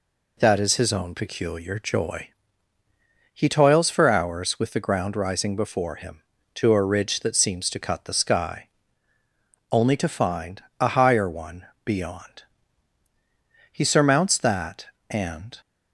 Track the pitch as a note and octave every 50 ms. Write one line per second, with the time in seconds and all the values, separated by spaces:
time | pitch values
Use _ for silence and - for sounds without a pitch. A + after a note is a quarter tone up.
0 | _ _ _ _ _ _ _ _ - A2 G#2 G2 G#2 G2 - - B2 G#2+ A2 F#2+
1 | F2+ F2 E2+ - - - - - F2+ E2+ E2 E2 E2 F2+ G2+ A2 - - - G#2+
2 | F2 D#2+ - E2+ - _ _ _ _ _ _ _ _ _ _ _ _ _ _ _
3 | _ _ _ _ _ _ _ - - C#3+ - D3+ C#3+ C#3 D3 D#3+ E3+ - - -
4 | E3 C3 G#2+ F2+ F2 F2 E2+ F2 F#2 - - _ A2+ - - A2+ - - G2 F#2
5 | F#2 G2+ G2 G#2+ G2 F#2+ F#2+ - - G#2 G2 G2+ G#2+ - - G2 F2 E2 D2+ -
6 | - F2+ D2+ - _ _ _ _ _ _ _ - - A#2 A2 G#2 G2 F#2+ G2+ G2+
7 | G2+ - - - - A2+ - - - G#2+ F#2 F2 - - - G2 - - E2+ -
8 | _ - F2 - - - - F2 E2+ F2 F2 - - _ _ _ _ _ _ _
9 | _ _ _ _ _ _ _ _ _ _ _ _ _ _ - A2+ A#2 B2+ C#3+ -
10 | - D#3+ - - A#2 F2+ F2 E2+ E2 F2 F#2+ - _ _ _ _ B2 A#2+ - C3+
11 | B2+ B2+ B2+ A2 G2+ F2+ D#2 E2 D#2+ D#2+ E2+ F2+ - - _ _ _ G2+ G#2+ F#2+
12 | F2 E2 F2 F2 - - _ - - _ _ _ _ _ _ _ _ _ _ _
13 | _ _ _ _ _ _ _ _ _ _ _ _ _ _ _ - D3+ - - D3+
14 | D3 C#3+ C3+ D3 F#3 G3 - - - B2 G2+ F#2 E2 E2 - - - - _ _
15 | _ _ - G#2+ F#2+ E2+ E2 D#2 G2 A#2+ - - _ _ _ _ _ _